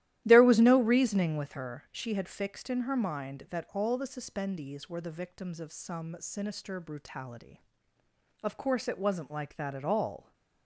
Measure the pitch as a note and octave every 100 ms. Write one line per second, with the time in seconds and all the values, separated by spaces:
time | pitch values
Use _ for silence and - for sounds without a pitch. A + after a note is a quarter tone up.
0 | _ _ G#3+ A#3 B3 G#3+ A#3 C4 A3 B3
1 | C4 G3 E3 D#3 C#3 C#3+ C3 B2 _ -
2 | A#3 G3+ F3+ - G3 - - B3+ A#3+ C4+
3 | G3 D3 C3+ C#3 - F3 - G3+ A3 B3
4 | C4+ - - - G3 F#3 C#3 C#3+ - E3+
5 | E3+ D#3+ F3+ - F3+ E3 D#3 - - E3
6 | D#3+ E3+ - G#3 G#3 - - F#3 D#3+ D3+
7 | - C#3 C3 A#2 A#2+ - _ _ _ _
8 | _ _ _ _ - - C4+ B3+ - F3
9 | G3 F3+ C#3 D3+ D3 - C#3+ C3+ D3 G#3+
10 | A#2 E2+ _ _ _ _